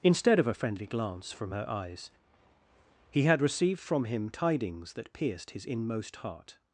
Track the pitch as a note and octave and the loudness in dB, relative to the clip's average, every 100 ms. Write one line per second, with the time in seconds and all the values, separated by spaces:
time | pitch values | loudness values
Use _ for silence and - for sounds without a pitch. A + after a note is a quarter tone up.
0 | F3+ F3 A#3+ G#3+ A#2+ G#2+ A#2 G2 G#2 A#2 | 6 6 6 6 4 0 -4 -4 -4 -2
1 | G#2+ F2+ - - G2 G2+ - G#2 F2+ F2+ | -2 -6 -12 -10 -6 -6 -4 -6 -6 -12
2 | - _ _ _ _ _ _ _ _ _ | -16 _ _ _ _ _ _ _ _ _
3 | _ D3 D3 D#3+ C#3+ - F3+ F#3 - D3+ | _ 2 6 6 4 2 0 0 0 0
4 | A2+ A#2 G#2+ - E3+ D3+ G#2 E2+ E2+ - | 0 -2 -4 -2 0 0 -2 -6 -10 -12
5 | - - D3 F2 - G2+ G2 A#2 A2+ A2+ | -12 -4 -4 -4 -10 -12 -6 -4 -2 -4
6 | G#2 - G#2 D#2+ - - _ | -6 -10 -10 -10 -18 -20 _